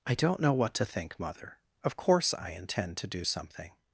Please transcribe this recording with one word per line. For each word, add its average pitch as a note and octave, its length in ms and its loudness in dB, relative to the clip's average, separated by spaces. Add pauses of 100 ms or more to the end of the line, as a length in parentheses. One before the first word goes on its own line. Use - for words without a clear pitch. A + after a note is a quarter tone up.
"I B2 100 2
don't E3+ 240 2
know D3 140 6
what B2+ 220 2
to B2+ 100 2
think, E2 340 -6
mother. - 380 -8 (260)
Of - 120 0
course - 380 4
I F2 180 -8
intend F2+ 460 -4
to - 100 -6
do F2+ 180 -6
something. D#2+ 480 -8 (220)